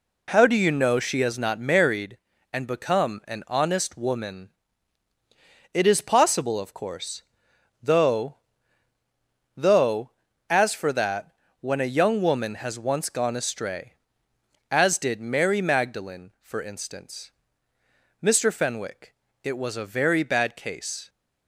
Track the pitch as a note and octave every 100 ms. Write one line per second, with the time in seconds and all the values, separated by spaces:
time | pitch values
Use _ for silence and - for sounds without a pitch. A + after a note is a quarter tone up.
0 | _ _ - G3+ A#3 A3+ F#3 C#3+ B2+ A#2+
1 | - C3+ B2 A#2 A2+ A2 B2+ F3+ D#3 G#2
2 | G2+ A#2 _ _ _ C3 B2 B2 - F#3+
3 | C#3 G#2 - A2 - B2+ D#3+ F#3 - -
4 | A#2+ A#2+ G#2 F#2+ F#2 _ _ _ _ _
5 | _ _ _ _ _ _ _ F3 F#3 G#3
6 | - A3+ D#4 - B2 G#2+ G2 - G2+ E2+
7 | - - _ _ _ _ _ _ A#2+ E3
8 | D3+ A2+ C3 - _ _ _ _ _ _
9 | _ _ _ _ _ - D#3+ G3+ B2 G#2+
10 | B2 _ _ _ _ F3 G#3+ - D#3 B2+
11 | G#2 G2+ - _ _ _ B2+ C3+ B2+ C3
12 | F#3+ A3 F3 C3+ A2+ G#2 B2+ A#2 A#2 C#3+
13 | - C3+ A#2+ A#2+ - - G#2+ F2+ - _
14 | _ _ _ _ _ _ _ C#3+ F#3+ F3
15 | C3+ A2 A#2 C3 F3+ G3+ F3 C3+ B2 A2
16 | F#2+ F#2 F#2 _ _ A2 G2 G2+ - F#2+
17 | F2 - - _ _ _ _ _ _ _
18 | _ _ F#3+ A3+ A3 - C#3+ A#2 G2 -
19 | - _ _ _ - B2+ B2 A2+ G#2 A#2+
20 | D3 E3 D3 A#2+ A#2+ - A2+ E2 - -
21 | - _ _ _